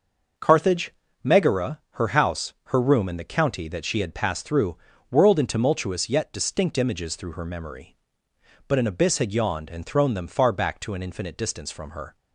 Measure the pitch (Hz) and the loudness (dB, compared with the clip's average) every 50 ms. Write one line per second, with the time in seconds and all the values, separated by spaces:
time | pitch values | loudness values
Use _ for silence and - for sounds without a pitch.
0 | _ _ _ _ _ _ _ _ - - 160 156 - 190 185 175 - - _ _ | _ _ _ _ _ _ _ _ 4 6 6 6 6 2 0 0 -2 -10 _ _
1 | _ _ _ _ - 127 160 202 170 143 101 92 87 113 156 - _ _ _ - | _ _ _ _ 2 4 4 6 6 4 0 2 -2 -4 -6 -10 _ _ _ -2
2 | 117 104 110 151 131 92 80 - - - _ _ _ - - 131 120 135 143 117 | -2 2 4 2 2 2 0 -4 -8 -10 _ _ _ 0 0 2 4 4 4 4
3 | 98 95 87 85 85 - - - 160 131 - - 82 80 87 85 80 - - 110 | 4 -2 -4 -8 -8 -4 -2 0 0 0 -2 -6 -8 -6 -6 -6 -6 -4 -2 -2
4 | 95 85 - - - 98 90 - - - 147 143 110 87 80 _ _ _ _ _ | -2 -4 -4 -4 -2 -2 -2 -4 -6 0 0 0 0 0 -4 _ _ _ _ _
5 | _ _ 120 139 185 208 196 156 131 - - 113 117 139 156 - - 104 92 87 | _ _ 4 6 6 6 6 4 0 0 0 0 2 2 0 0 -2 -4 -4 -4
6 | - - 120 151 - _ - 104 - - _ - 190 170 - 135 123 127 107 85 | -4 0 0 -2 -2 _ -8 -6 -6 -2 _ 0 -2 0 0 0 0 0 -2 -4
7 | 85 80 - - - 87 80 95 85 85 87 85 80 76 65 65 - _ _ _ | -6 -8 -8 -8 -8 -10 -8 -8 -8 -6 -8 -8 -8 -10 -12 -14 -16 _ _ _
8 | _ _ _ _ _ _ _ _ _ _ _ _ _ _ 139 135 120 107 92 - | _ _ _ _ _ _ _ _ _ _ _ _ _ _ 0 2 2 0 2 2
9 | 120 113 - - 131 104 98 113 110 98 82 78 78 - 85 85 85 - - 143 | 2 2 2 0 -2 -2 0 0 0 0 -2 -4 -6 -10 -10 -10 -10 -2 0 2
10 | 143 139 110 95 87 82 - - 131 120 101 - 98 82 - - - - 101 92 | 2 2 0 -2 -4 -4 0 2 2 2 2 0 -2 -4 -4 -6 -8 -8 -6 -6
11 | 92 92 - - 98 87 80 - 113 104 - 87 76 - - - 78 71 78 78 | -6 -8 -8 -8 -8 -8 -6 -6 -6 -6 -6 -8 -12 -12 -12 -12 -12 -12 -10 -12
12 | 71 - _ _ _ _ | -12 -12 _ _ _ _